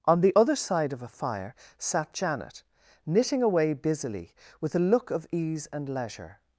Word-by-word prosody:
On 165 +2 +6
the 190 0 +6
other 225 +9 +7
side 165 - 0
of 130 - -9
a 120 - -10
fire 115 -7 -6 0.2
sat - - -1
Janet, - - -4 0.4
knitting 240 - +3
away 160 -8 +4
busily, 135 - -4 0.3
with 155 +3 -3
a - - +4
look 220 +8 +3
of 160 - -3
ease 160 -2 -3
and 145 -2 -6
leisure. 125 -5 -7
160 Hz, 175 wpm, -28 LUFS, 135-185 Hz, 0.4 s, other